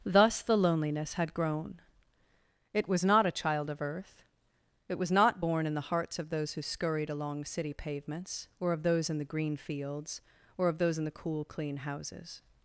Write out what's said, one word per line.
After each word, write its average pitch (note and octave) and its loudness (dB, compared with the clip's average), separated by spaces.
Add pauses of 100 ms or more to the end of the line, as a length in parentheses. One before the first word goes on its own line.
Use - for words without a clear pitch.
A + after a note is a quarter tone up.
Thus G3+ 6
the A3+ 4
loneliness D#3 2
had E3 -2
grown. D#3+ -4 (920)
It G#3 0
was F3+ 2
not G#3 6
a F3+ 2
child D3+ -2
of D3 -6
Earth. D3+ -8 (640)
It F3+ -2
was E3+ -2
not G3 4
born E3 0
in D3+ -2
the D3+ 0
hearts - -2
of D#3 -8
those D#3 -2
who D#3 -6
scurried D#3 -2
along D3 -4
city D3+ -6
pavements D3+ -8 (120)
or F3 2
of D#3 -2
those E3 4
in D#3 0
the D3 -2
green D#3 -2
fields D3 -6 (380)
or F3+ 4
of D#3+ 0
those E3+ 2
in D#3 0
the D3+ -4
cool, D#3 -4
clean D3 -6
houses. D3 -10 (220)